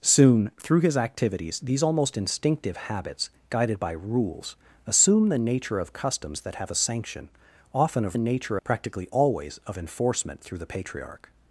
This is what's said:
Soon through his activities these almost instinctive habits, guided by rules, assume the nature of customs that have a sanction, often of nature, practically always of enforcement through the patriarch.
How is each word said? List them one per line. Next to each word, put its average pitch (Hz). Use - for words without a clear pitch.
Soon 120
through 165
his 160
activities 98
these 135
almost 160
instinctive 104
habits, 82
guided 113
by 87
rules, 98
assume 214
the 156
nature 117
of 87
customs 78
that -
have 95
a 85
sanction, -
often 135
of 95
nature, 117
practically -
always 104
of 85
enforcement 90
through -
the 82
patriarch. -